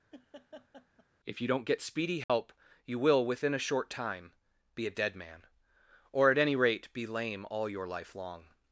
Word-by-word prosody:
If - - -9
you - - -2
don't - - 0
get 455 0 +1
speedy 170 - -2
help 120 -4 -1 0.3
you 125 0 -5
will 140 -2 +6
within 130 +4 0
a 135 - -1
short 130 - 0
time 95 -8 -7 0.4
be - - -4
a - - -3
dead 105 -2 -1
man, 85 -2 -15 0.7
or 135 0 +7
at 135 - +4
any 145 -2 +5
rate 120 -3 +2
be 120 -2 -6
lame 110 -3 -5
all 110 0 -3
your 95 -2 -6
life 90 -1 -8
long." 90 -4 -11
115 Hz, 180 wpm, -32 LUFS, 95-135 Hz, 0.7 s, or